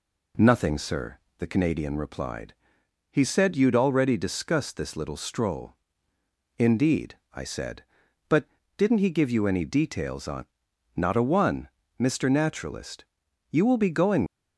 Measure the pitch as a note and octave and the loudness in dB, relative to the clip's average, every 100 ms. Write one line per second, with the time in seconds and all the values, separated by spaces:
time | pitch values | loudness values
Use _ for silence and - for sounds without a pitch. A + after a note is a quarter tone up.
0 | _ _ _ - A2+ A#2+ F2 D2+ - D#2 | _ _ _ 4 6 6 0 -4 -4 -6
1 | A#1 - _ _ D#2+ G2 F2 D#2 D2 D2 | -6 -14 _ _ -4 0 0 0 -4 -4
2 | C#2+ - C2 A1+ A1 _ _ _ _ _ | -6 -8 -8 -8 -14 _ _ _ _ _
3 | _ - C3+ - F#3+ C#3 C3 A#2+ C#3 C3 | _ -2 0 2 0 4 4 4 2 2
4 | C3+ A2 F2+ - - D#3 - - D2+ D#2 | 2 0 -2 -6 -2 -2 -2 -8 -8 -6
5 | D2+ C#2+ - - G#2+ C#2+ A#1+ _ _ _ | -8 -8 -8 -2 -2 -2 -10 _ _ _
6 | _ _ _ _ _ - A#2 A2 D3+ A#2 | _ _ _ _ _ 0 2 4 2 0
7 | A#1+ - _ - C2+ - B1 A1+ _ _ | -4 -18 _ -14 -10 -8 -8 -10 _ _
8 | _ _ _ D#3 - _ _ - G#3 A3+ | _ _ _ 0 0 _ _ -2 0 2
9 | G3 D#3+ C#3 A#2 G2+ F#2 D2 C#3+ D#3 - | 2 2 2 2 2 0 0 -2 -2 -4
10 | C#2 C2 - C#2 C2+ _ _ _ _ - | -6 -6 -8 -10 -12 _ _ _ _ -2
11 | F2 A2 B2 F#3 D#3+ C#2 C#2+ _ _ _ | 0 0 2 2 2 -2 -8 _ _ _
12 | B2+ - C3 C#3 D#3 - D2+ A1 - - | -2 0 0 2 0 -4 -10 -12 -14 -18
13 | _ _ _ _ _ D3 A3+ B3+ G3+ D#3 | _ _ _ _ _ 0 2 2 0 2
14 | F#3+ F3+ F2+ _ _ | 2 2 0 _ _